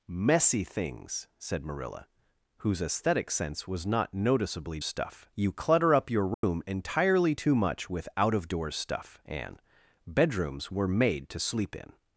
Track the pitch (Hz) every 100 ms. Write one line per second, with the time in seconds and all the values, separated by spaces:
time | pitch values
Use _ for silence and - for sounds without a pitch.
0 | - 87 107 160 - 113 90 - 80 58
1 | - - - _ - 80 73 71 64 -
2 | - _ _ _ _ _ 110 90 82 -
3 | 160 156 - - 80 76 - 92 90 113
4 | - 98 110 131 98 - 78 78 - -
5 | - - - - 101 - - 165 165 139
6 | - 113 95 - 101 85 90 95 - 156
7 | 190 190 175 147 151 131 92 71 - 87
8 | - - 107 107 82 85 78 - - -
9 | - - - 76 50 50 _ _ _ _
10 | - 85 160 104 78 69 - 95 95 98
11 | 123 76 69 - - 117 101 - 50 -
12 | _